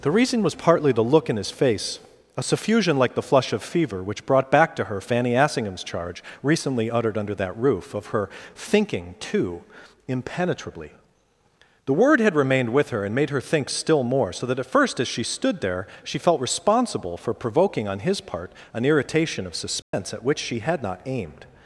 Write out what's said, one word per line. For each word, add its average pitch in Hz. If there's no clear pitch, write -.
The 139
reason 233
was 175
partly 156
the 113
look 147
in 120
his 98
face -
a 127
suffusion 170
like 127
the 117
flush 131
of 117
fever, 120
which 98
brought 135
back 156
to 113
her 98
Fanny 120
Assingham's 120
charge, 87
recently 135
uttered 117
under 104
that 95
roof, 113
of 104
her 104
"thinking" 104
too 92
impenetrably. 127
The 135
word 254
had 220
remained 131
with 143
her 101
and 101
made 143
her 139
think 143
still -
more; 120
so -
that, 123
at 127
first, -
as 123
she -
stood 208
there, 92
she -
felt 160
responsible 131
for 113
provoking 123
on 98
his 180
part 87
an 117
irritation 151
of 87
suspense -
at 107
which 139
she 120
had 156
not 95
aimed. 110